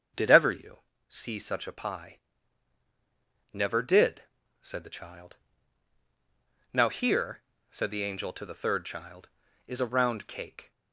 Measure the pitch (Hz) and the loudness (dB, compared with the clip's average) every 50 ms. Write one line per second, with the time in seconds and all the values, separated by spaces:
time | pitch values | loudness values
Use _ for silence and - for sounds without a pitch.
0 | _ _ _ - 110 104 135 165 160 127 92 80 - - - - _ _ _ _ | _ _ _ -2 6 8 8 8 8 6 -4 -4 -10 -18 -20 -20 _ _ _ _
1 | _ _ - - - - 110 101 - - 101 92 - 92 - - - 107 95 85 | _ _ -8 -6 -6 -4 -4 -6 -4 -4 -4 -4 -4 -10 -12 -6 -6 -6 -6 -6
2 | 85 87 - _ _ _ _ _ _ _ _ _ _ _ _ _ _ _ _ _ | -12 -18 -20 _ _ _ _ _ _ _ _ _ _ _ _ _ _ _ _ _
3 | _ _ _ _ _ _ _ _ _ _ - 101 101 101 113 117 120 127 175 208 | _ _ _ _ _ _ _ _ _ _ -2 -2 -2 2 2 0 2 4 6 6
4 | 180 - - - - _ _ _ _ _ _ _ _ - - 90 82 - - - | 6 4 0 -8 -20 _ _ _ _ _ _ _ _ -10 -10 -10 -10 -10 -14 -14
5 | 92 87 90 87 90 - - _ _ _ _ _ _ _ _ _ _ _ _ _ | -14 -14 -16 -18 -18 -20 -20 _ _ _ _ _ _ _ _ _ _ _ _ _
6 | _ _ _ _ _ _ _ _ _ _ _ _ _ _ - 127 120 113 - - | _ _ _ _ _ _ _ _ _ _ _ _ _ _ 2 2 2 2 2 -2
7 | - 247 190 104 82 90 - - _ _ _ _ _ _ - - 113 101 104 104 | 0 2 2 2 0 -4 -8 -14 _ _ _ _ _ _ -4 -4 -4 -2 -2 -4
8 | 101 101 98 95 101 92 - - 104 90 82 - - 113 101 95 90 - - 82 | -4 -4 -4 -4 -6 -6 -6 -8 -10 -10 -10 -4 0 0 0 0 -2 -6 -10 -10
9 | 85 90 87 90 - _ _ _ _ _ _ _ _ - 127 123 127 113 123 127 | -12 -12 -16 -18 -20 _ _ _ _ _ _ _ _ -8 -2 -2 -2 2 2 2
10 | 127 123 117 104 - - - - 87 82 _ - - _ _ _ _ _ | 2 2 0 -2 -8 -10 -10 -10 -10 -10 _ -20 -20 _ _ _ _ _